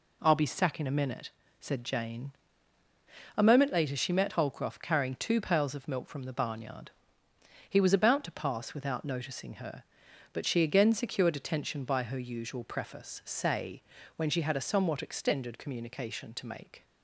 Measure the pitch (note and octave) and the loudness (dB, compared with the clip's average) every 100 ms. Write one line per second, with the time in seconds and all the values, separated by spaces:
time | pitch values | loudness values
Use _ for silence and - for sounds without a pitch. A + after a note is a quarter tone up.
0 | _ _ D#3+ D#3 D3+ - E3+ - C#3+ C#3+ | _ _ 4 6 4 2 0 0 -2 0
1 | C#3 - - _ _ _ - B2+ A#2+ B2 | 0 -4 -10 _ _ _ -4 -4 -2 -4
2 | A2+ A#2 C3+ - _ _ _ _ _ _ | -4 -6 -10 -12 _ _ _ _ _ _
3 | _ - - - G#3 B3+ C#4+ F3 D3+ C#3 | _ -20 -6 4 8 8 6 2 0 -2
4 | - F3+ G3 - C#3+ - B2 - - D#3 | 0 0 2 2 0 0 -6 -6 0 0
5 | C3 B2+ - A3+ - E3+ C#3+ C#3+ - C3 | 0 -4 0 0 2 0 0 -4 -4 -6
6 | - C#3+ B2+ B2 A#2 A2+ A2+ - - _ | -6 -8 -6 -2 -2 -2 -8 -12 -14 _
7 | _ _ _ _ - - - G3+ F#3 F#3 | _ _ _ _ -20 -20 2 4 6 6
8 | G#3+ C#4 C#4+ - C#3+ A#2 - D3+ C#3 B2+ | 6 4 -2 -6 -4 -4 -6 -6 -4 -4
9 | C#3+ B2+ B2 - C3+ A2+ A#2 C3 _ _ | -4 -6 -6 -10 -12 -10 -10 -12 _ _
10 | - - - E3+ D#3+ F3 D#3+ F#3+ G#3+ A3 | -20 -20 -10 -6 0 2 4 6 6 4
11 | - - F3 C#3+ - D3+ - D3 B2+ C3+ | -2 2 2 2 -2 -4 -2 -6 -2 -2
12 | A2+ C3 B2 A#2 A2+ B2+ A#2 - G#2+ - | -2 -6 -6 -6 -6 -8 -6 -6 -6 -12
13 | - - - - E3 A2+ G2 - _ - | -14 -14 -10 -2 0 0 -4 -10 _ -20
14 | - - D#3 E3+ D3+ C#3+ - G3+ F#3 C#3+ | -18 -4 0 0 0 -2 0 2 2 -2
15 | - - - C#3+ B2 A#2 - B2 A#2 - | -6 -4 -2 -2 -4 -8 -6 -6 -6 -6
16 | A#2 - A#2 A#2 A#2 G#2 - - _ _ | -8 -8 -10 -10 -10 -12 -14 -20 _ _